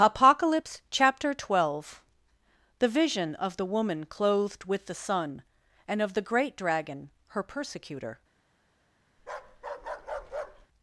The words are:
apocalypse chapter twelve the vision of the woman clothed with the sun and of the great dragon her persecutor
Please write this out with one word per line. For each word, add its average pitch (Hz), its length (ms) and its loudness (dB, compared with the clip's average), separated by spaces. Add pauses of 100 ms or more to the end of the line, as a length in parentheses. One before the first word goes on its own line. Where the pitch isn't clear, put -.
apocalypse 294 840 4
chapter 269 460 2
twelve 156 640 0 (800)
the 247 80 4
vision 220 480 0
of 185 220 -4
the 190 100 -2
woman 185 400 -2
clothed 202 580 0
with 190 220 -2
the - 80 -8
sun 156 480 -4 (440)
and 208 140 -2
of 202 140 -2
the 214 80 0
great 233 340 0
dragon 151 540 -4 (160)
her - 160 -6
persecutor 147 760 -10 (2750)